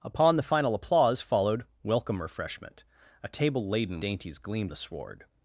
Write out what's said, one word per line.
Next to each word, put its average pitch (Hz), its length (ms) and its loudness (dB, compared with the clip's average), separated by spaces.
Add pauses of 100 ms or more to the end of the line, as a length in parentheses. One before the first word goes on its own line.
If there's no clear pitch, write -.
Upon 165 320 4
the 147 80 2
final 147 300 2
applause 131 480 4
followed 107 420 0 (200)
welcome 110 400 -2
refreshment. - 600 -10 (380)
A - 60 -10
table 131 420 -2
laden 95 320 -2
dainties 95 400 -6
gleamed 101 340 -4
the 76 80 -8
sward. 62 480 -10 (200)